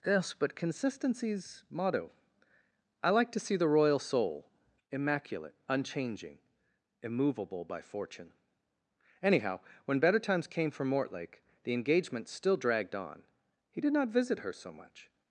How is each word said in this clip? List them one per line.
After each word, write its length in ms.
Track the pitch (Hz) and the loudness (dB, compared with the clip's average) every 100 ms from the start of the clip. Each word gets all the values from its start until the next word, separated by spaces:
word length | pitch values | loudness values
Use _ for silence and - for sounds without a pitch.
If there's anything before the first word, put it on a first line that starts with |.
"Yes; 280 | 180 196 175 | 2 0 0
but 220 | - 143 | -2 -4
consistency's 1080 | - 170 - 269 - 277 226 226 208 - - _ | -2 -4 -2 -2 0 -4 -2 -2 -4 -8 -18 _
motto. 420 | 147 190 131 82 _ _ _ _ _ _ _ _ _ | -2 2 2 0 _ _ _ _ _ _ _ _ _
I 80 | 170 | 4
like 200 | 214 240 | 4 2
to 60 | 226 | -2
see 160 | - | -2
the 120 | 190 165 | 2 6
royal 320 | 151 151 143 | 8 6 4
soul 480 | - 127 98 73 - _ _ _ _ | 2 2 2 -2 -12 _ _ _ _
immaculate, 640 | 139 143 143 - 90 78 _ - | -4 -2 -2 -4 -10 -10 _ -2
unchanging, 680 | 135 - 147 127 101 82 71 _ _ _ _ _ _ | -2 -2 -4 -6 -8 -12 -18 _ _ _ _ _ _
immovable 640 | 117 117 143 123 95 92 | -6 0 0 0 -6 -8
by 180 | 82 87 | -8 -10
fortune. 520 | - 104 90 - 85 _ _ _ _ _ _ _ _ _ | -8 -8 -8 -10 -18 _ _ _ _ _ _ _ _ _
Anyhow, 360 | 196 165 104 92 - - | 2 2 2 -6 -12 -14
when 140 | - 139 | -2 4
better 200 | 160 220 | 4 4
times 280 | 220 180 - | 0 -2 -2
came 240 | - 156 | -4 -4
for 120 | - | -2
Mortlake 560 | 135 139 - 92 85 - _ _ | -2 0 -2 -8 -12 -16 _ _
the 100 | - | -4
engagement 540 | 120 117 170 170 120 - | -2 2 0 0 -8 -8
still 300 | - 190 185 | -4 0 2
dragged 380 | 123 113 95 | 2 0 -2
on. 280 | 101 85 73 _ _ _ _ _ | -6 -8 -12 _ _ _ _ _
He 120 | - | -2
did 120 | 294 | 0
not 140 | 294 247 | 2 2
visit 320 | 233 254 226 | 0 0 -4
her 120 | 98 | -4
so 200 | - 90 | -10 -14
much. 400 | 78 - - - _ _ | -16 -20 -20 -20 _ _